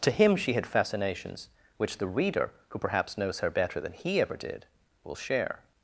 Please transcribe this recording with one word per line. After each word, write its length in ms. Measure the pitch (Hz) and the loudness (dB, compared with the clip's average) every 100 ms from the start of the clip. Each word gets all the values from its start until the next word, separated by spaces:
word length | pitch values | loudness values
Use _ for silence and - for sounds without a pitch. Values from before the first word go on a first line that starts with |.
To 100 | - | 2
him 240 | 120 214 | 6 6
she 180 | 190 - | 6 2
had 120 | 120 | 0
fascinations 840 | - 98 98 104 98 90 - 92 - - _ _ | 2 0 2 0 0 -2 -8 -12 -16 -20 _ _
which 200 | 107 - | -4 -2
the 100 | 95 | -2
reader, 440 | 101 196 - - - _ | 0 0 0 -2 -6 _
who 100 | - | -4
perhaps 380 | 92 98 - - | 0 0 0 -2
knows 240 | 98 - | -2 0
her 100 | 85 | -2
better 300 | 87 90 76 | 0 0 -2
than 140 | 80 | -6
he 260 | - 175 196 | -6 -2 0
ever 160 | 120 - | 0 -4
did, 300 | - - - _ _ _ | -8 -10 -14 _ _ _
will 120 | - - | -14 -12
share. 440 | - 135 92 - _ _ | -4 -2 -2 -6 _ _